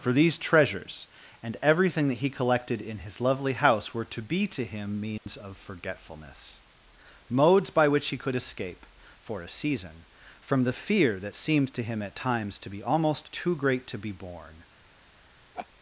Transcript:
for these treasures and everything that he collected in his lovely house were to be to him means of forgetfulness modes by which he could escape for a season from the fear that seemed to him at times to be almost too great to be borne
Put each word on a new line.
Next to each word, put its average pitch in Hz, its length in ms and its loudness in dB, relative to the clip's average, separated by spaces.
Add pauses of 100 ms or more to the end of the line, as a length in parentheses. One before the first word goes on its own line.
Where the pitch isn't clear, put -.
for 123 120 2
these 156 260 4
treasures 107 680 2 (340)
and 113 180 -6
everything 160 460 4
that 127 160 -2
he 139 80 0
collected 123 500 0
in 104 240 -10
his 104 160 -10
lovely 135 320 2
house 117 400 2
were 113 120 -2
to - 160 -8
be 175 260 -2
to - 180 -6
him 104 340 -6
means 107 380 -6
of 98 200 -14
forgetfulness 85 1000 -12 (720)
modes 160 400 6
by 156 180 6
which 143 200 2
he 139 100 -4
could 127 180 -2
escape 101 520 -6 (320)
for 98 240 -8
a 85 60 -12
season 92 560 -6 (360)
from 135 220 2
the 123 100 2
fear 139 460 2
that 101 160 -8
seemed 147 400 2
to 123 80 -2
him 110 180 -4
at 98 140 -8
times 113 440 -2
to - 100 -12
be 98 140 -10
almost 147 520 0
too 175 240 -2
great 131 320 0
to 117 100 -8
be 101 140 -6
borne 85 500 -14 (1200)